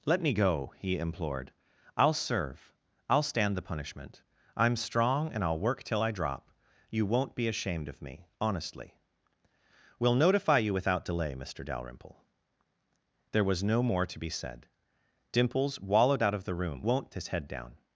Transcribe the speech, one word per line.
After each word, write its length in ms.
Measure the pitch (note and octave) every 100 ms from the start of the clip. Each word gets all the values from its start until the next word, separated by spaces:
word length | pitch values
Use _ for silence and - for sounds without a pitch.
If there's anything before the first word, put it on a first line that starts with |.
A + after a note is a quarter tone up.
Let 180 | - F3+
me 120 | D#3+
go," 400 | G#2 G2 D2+ C2 -
he 180 | F#2+ F2+
implored. 560 | E2 D#2+ D#2 C2+ B1+ _ _ _ -
"I'll 180 | - C#3
serve. 600 | D3+ - A2+ C#2+ C#2+ - _ _ _ -
I'll 140 | C3
stand 340 | D3+ A#2+ G#2
the 120 | F#2+ -
punishment. 560 | D#2 D2 - C#2+ - _ _ _ -
I'm 180 | A#2
strong 560 | A#2 - A#2+ A#2 C#3 D#3
and 120 | A2
I'll 160 | F2 E2
work 240 | G#2 C3
till 180 | - G#2+
I 80 | A2+
drop. 380 | G2 D2+ C2+ _ _ _ _ _
You 160 | A2
won't 300 | G2+ A#2+ C3+
be 120 | - A2+
ashamed 400 | G#2+ G2 E2+ D2
of 140 | C#2
me, 240 | C#2 C#2+ - _
honestly." 580 | A2 F#2+ - C2 G1+ _ _ _ _ _ _ _ _ _ _ _
"We'll 240 | A#2+ B2
notify 340 | E3 G3 - C#3
you 160 | G#2+
without 320 | F#2+ F#2+ F2+
delay, 300 | - E2+ D#2
Mister 280 | C2 C2 -
Dalrymple." 600 | C#2 B1 B1 B1+ - - _ _ _ _ _ _ _ _ _ _ _
There 120 | A2
was 200 | G2 F2+
no 200 | G2+ A2+
more 240 | B2 F#2 F2+
to 120 | -
be 100 | D#2+
said. 360 | - C2 A#1+ - _ _ _ _ _ _
Dimples 480 | A#2+ B2 C3 C#3 -
wallowed 440 | F#2+ G2+ B2+ C3+
out 100 | A2
of 120 | G2
the 100 | F#2
room 280 | F2 F2 C2+
won't 300 | G#2 C3 -
his 140 | - -
head 200 | F2 D2
down. 300 | C2+ A#1+ - _